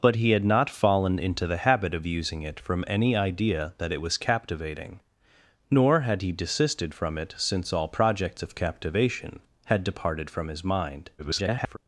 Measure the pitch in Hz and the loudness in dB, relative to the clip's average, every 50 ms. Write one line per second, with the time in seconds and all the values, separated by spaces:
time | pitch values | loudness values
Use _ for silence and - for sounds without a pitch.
0 | - 123 113 113 113 117 107 104 101 104 107 117 139 - - - - 104 98 98 | 6 4 4 4 4 4 4 6 6 4 4 4 2 0 0 2 4 4 6 4
1 | 95 92 92 90 - 95 90 - 92 85 87 82 - 131 131 113 98 85 82 85 | 4 2 2 2 0 0 0 0 -2 -2 -2 0 2 2 2 4 2 -2 -4 -4
2 | 80 85 85 85 80 - 82 80 76 76 73 - - - 90 87 85 - 101 104 | -4 -2 -2 -2 -4 -4 -6 -6 -8 -8 -10 -10 -4 -2 -2 -2 0 0 0 2
3 | 117 127 120 104 98 95 90 90 110 110 90 78 76 80 - - 85 82 85 71 | 2 2 2 2 0 0 0 0 0 0 0 0 -2 -6 -6 -6 -4 -4 -2 -2
4 | 80 85 - - - - 117 113 - - 85 78 80 78 76 - - - 92 - | -2 -4 -4 -2 0 0 0 0 -2 -6 -6 -6 -6 -8 -8 -8 -12 -14 -16 -18
5 | _ _ _ _ _ _ _ _ _ _ _ _ _ _ 139 139 127 139 156 165 | _ _ _ _ _ _ _ _ _ _ _ _ _ _ 4 4 6 6 4 4
6 | 135 120 104 95 98 92 85 - 90 - - - 151 147 - - 87 80 - - | 2 0 -2 0 0 -4 -2 -4 -4 -4 0 0 0 0 0 -4 -6 -6 -4 -4
7 | 85 80 78 78 80 - - - - - 101 92 87 - 95 85 78 76 - - | -4 -4 -2 -4 -6 -8 -6 -6 -4 -2 -2 -2 -2 -2 -2 -2 -2 -2 0 2
8 | 110 113 107 101 95 82 - - - - - - 92 82 - - - 82 78 104 | 2 2 2 0 -4 -6 -4 -8 -10 -10 -6 -4 -4 -4 -4 -4 -8 -2 0 2
9 | 127 123 - - - - - - _ _ _ _ _ - 110 101 92 101 - - | 2 2 0 -4 -10 -12 -14 -16 _ _ _ _ _ 0 0 0 2 -2 -6 -2
10 | - 85 80 78 78 - - - 80 80 80 80 85 92 95 95 85 71 71 71 | -2 -2 -2 -2 -6 -6 -6 -6 -6 -6 -8 -6 -2 -2 0 0 -2 -4 -8 -12
11 | 82 - _ - 73 73 78 - 98 92 120 127 - - - - _ | -16 -18 _ -12 -6 -4 -2 -2 0 -2 -2 -2 -4 -8 -8 -18 _